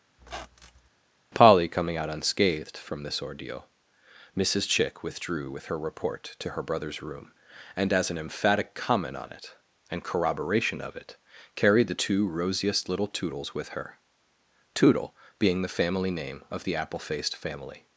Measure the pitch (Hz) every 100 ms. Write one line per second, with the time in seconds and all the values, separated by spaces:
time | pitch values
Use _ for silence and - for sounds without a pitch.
0 | _ _ - - - _ - _ _ _
1 | _ _ _ - 117 95 85 - 85 82
2 | 78 76 - - 98 76 73 - - 73
3 | 73 - 71 71 64 62 - _ _ _
4 | _ - - - 95 98 - - 69 -
5 | 80 - - 82 69 71 - 82 78 -
6 | - - - - 85 80 71 80 78 -
7 | 78 71 - _ _ - - - 98 92
8 | 90 82 78 - 104 101 - - - 117
9 | 71 67 - - - - _ _ _ 85
10 | - 90 82 76 76 107 - - - -
11 | - - _ - - - 107 110 101 -
12 | - 98 101 80 90 95 101 - - 92
13 | 101 - 87 69 69 73 73 - - -
14 | _ _ _ _ _ _ _ - 135 92
15 | - _ - _ 101 90 92 - 87 95
16 | 92 85 69 69 - 90 - 80 78 -
17 | - 76 - - 80 73 67 71 _